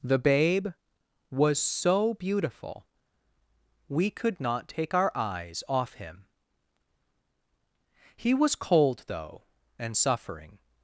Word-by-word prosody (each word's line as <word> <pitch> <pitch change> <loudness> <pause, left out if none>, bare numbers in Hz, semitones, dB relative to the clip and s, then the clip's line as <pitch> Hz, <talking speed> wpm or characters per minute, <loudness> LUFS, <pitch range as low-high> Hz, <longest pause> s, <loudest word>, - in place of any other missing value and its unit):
The 135 +1 +2
Babe 160 +10 +3 0.6
was 145 +2 +3
so 205 +6 +2
beautiful 195 - -5 1.0
we 175 +8 0
could 225 -2 -3
not 120 -3 -3
take 160 +2 -5
our 185 +2 +3
eyes 85 -6 -5
off 130 -2 -1
Him. 90 +4 -15 1.9
He 245 - +1
was 295 +2 +3
cold, 145 -8 +3
though, 80 -1 -10 0.3
and 115 -2 -4
suffering. 95 - 0
145 Hz, 105 wpm, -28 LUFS, 115-190 Hz, 1.9 s, Babe